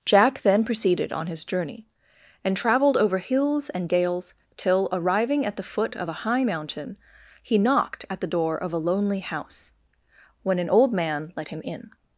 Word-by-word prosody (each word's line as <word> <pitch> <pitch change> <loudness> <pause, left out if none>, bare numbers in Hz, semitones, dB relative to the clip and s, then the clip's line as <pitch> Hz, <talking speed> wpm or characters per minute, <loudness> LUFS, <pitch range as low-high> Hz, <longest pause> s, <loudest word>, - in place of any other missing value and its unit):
Jack 235 +6 +6
then 205 +2 +5
proceeded 215 -6 0
on 160 +1 -4
his 165 -2 -5
journey, 215 +5 -5 0.6
and 190 0 0
traveled 255 +6 +4
over 195 -3 +3
hills 285 +7 0
and 180 -1 -4
dales 180 +1 +1 0.2
till, 190 +1 +2
arriving 205 +11 +1
at 205 0 -4
the 195 - -8
foot 220 +1 -2
of 180 - -5
a 165 - -7
high 245 +4 +1
mountain, 155 -4 -4 0.5
he 220 - +2
knocked 245 +7 +2
at 190 - -7
the 185 - -4
door 160 -2 0
of 180 - -5
a 165 -1 -3
lonely 200 +3 +1
house, - - -5 0.7
when 190 -1 0
an 175 -1 -2
old 235 +5 +6
man 160 -3 -2
let 155 - -7
him 160 - -8
in. 230 -3 -9
190 Hz, 180 wpm, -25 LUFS, 175-225 Hz, 0.7 s, Jack